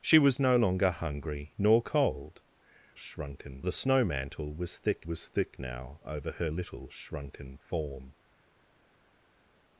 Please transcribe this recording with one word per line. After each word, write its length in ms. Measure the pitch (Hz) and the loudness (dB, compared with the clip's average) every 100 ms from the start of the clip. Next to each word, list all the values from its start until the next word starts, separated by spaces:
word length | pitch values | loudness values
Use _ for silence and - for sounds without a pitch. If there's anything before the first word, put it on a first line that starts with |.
She 140 | - 160 | 6 8
was 220 | 143 127 | 8 4
no 160 | 135 | 4
longer 340 | 123 104 92 92 | 4 4 4 2
hungry 640 | 82 80 73 76 73 76 - | 2 -4 -4 -4 -6 -8 0
nor 200 | 104 113 | 6 6
cold, 580 | - 156 123 69 73 - _ _ _ - - | 4 2 2 0 -12 -16 _ _ _ -20 -20
shrunken 720 | - - - 71 67 71 67 | -14 -10 -6 -8 -8 -10 -4
the 120 | 85 | -2
snow 300 | - 127 135 | 0 2 4
mantle 520 | 107 69 67 - 76 | 4 0 -4 -6 -6
was 240 | 76 87 - | -4 -6 -2
thick 280 | 107 98 | -2 -2
was 260 | 87 82 - | -4 -8 -2
thick 300 | - 95 - | -2 -2 -4
now 440 | 65 62 64 73 | -8 -8 -10 -12
over 280 | - 76 78 | -8 -6 -6
her 180 | - 82 | -4 -2
little 400 | 80 90 64 67 | -2 -6 -10 -12
shrunken 720 | - - 76 71 - 67 69 | -12 -8 -8 -8 -10 -12 -12
form. 560 | - 85 76 67 65 - _ _ _ _ _ _ _ _ _ _ _ _ _ _ _ | -4 -2 -2 -6 -12 -20 _ _ _ _ _ _ _ _ _ _ _ _ _ _ _